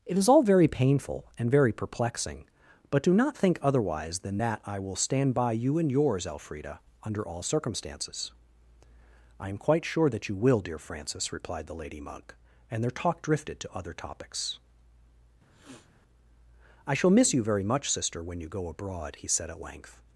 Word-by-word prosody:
"It 185 - -2
is 195 - +4
all 295 +5 +10
very 190 - +7
painful 135 0 0
and 120 0 -1
very 140 -3 +6
perplexing, 115 +4 -5 0.4
but 140 -1 +1
do 180 - +5
not 255 +9 +4
think 180 -5 +2
otherwise 90 - 0
than 100 +1 -6
that 115 -1 -1
I 100 -1 -7
will 95 -1 -8
stand 135 +4 +1
by 120 -1 +1
you 130 +8 0
and 160 -4 +1
yours, 135 -9 +1
Elfrida, 75 0 -11 0.2
under 105 0 -5
all 85 +1 -10
circumstances." 125 - -4 1.1
"I 95 - -9
am 100 - -8
quite 155 +7 +2
sure 160 -2 +2
that 105 -4 -6
you 105 - -5
will, 125 +3 +4
dear 85 -4 -9
Francis," 75 - -6
replied - - -9
the - - -12
lady; 75 - -12
monk 70 - -15 0.4
and 115 - -4
their 120 - 0
talk 170 +5 -2
drifted 155 -1 -2
to - - -10
other - - -10
topics. - - -7 2.3
"I 140 - 0
shall 180 +7 +4
miss 250 +6 +7
you 135 -5 +2
very 105 -2 0
much, 130 +8 -1
sister, 85 - -1
when 85 +1 -10
you 80 - -11
go 90 +1 -7
abroad," 85 -2 -10
he - - -16
said - - +2
at - - -13
length. 65 -1 -16
120 Hz, 180 wpm, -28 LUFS, 95-150 Hz, 2.3 s, all